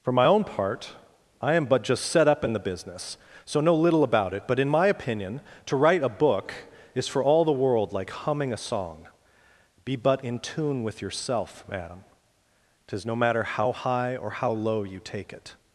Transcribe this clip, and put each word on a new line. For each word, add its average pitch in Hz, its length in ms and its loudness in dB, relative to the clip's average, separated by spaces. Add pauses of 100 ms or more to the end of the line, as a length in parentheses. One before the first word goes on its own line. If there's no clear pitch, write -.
For 131 100 -2
my 127 160 6
own 196 180 4
part, - 480 -4 (500)
I 139 120 0
am 160 120 2
but 127 180 2
just - 220 0
set 156 220 4
up 147 160 4
in 117 100 0
the 104 60 -2
business, 90 580 -8 (280)
so - 140 -2
know 165 160 4
little 160 280 4
about 107 300 2
it, 101 140 -6
but, 127 120 2
in 139 100 2
my 165 180 4
opinion, 113 540 -4 (240)
to 147 100 -2
write 156 280 4
a 127 60 0
book 107 440 0 (400)
is 127 140 -4
for 131 160 -2
all 156 240 4
the 156 60 2
world 120 420 2
like 95 160 -4
humming 147 440 -4
a 101 40 -6
song, 82 500 -8 (800)
be 131 100 -4
but 135 280 2
in 120 160 -6
tune 143 440 -4
with 107 180 -6
yourself, 101 680 -6
madam, 90 360 -12 (840)
'tis 101 180 -8
no 117 100 -2
matter 117 280 2
how 113 280 0
high 123 440 -2
or 107 140 -8
how 120 220 -2
low 110 320 -2
you 95 160 -10
take - 320 -12
it. - 240 -20 (180)